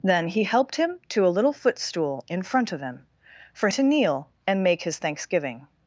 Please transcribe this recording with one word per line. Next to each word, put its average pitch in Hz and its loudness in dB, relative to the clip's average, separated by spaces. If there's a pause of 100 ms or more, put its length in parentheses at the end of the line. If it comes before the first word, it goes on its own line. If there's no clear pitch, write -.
Then 175 2
he 214 0
helped 247 0
him 339 -2 (100)
to 202 2
a 180 6
little 214 2
footstool 156 -2
in 175 -6
front 240 0
of 147 -8
him, 127 -12 (480)
for - 0
to 269 0
kneel 220 2 (180)
and 190 0
make 175 2
his 160 -4
thanksgiving. 147 -4 (200)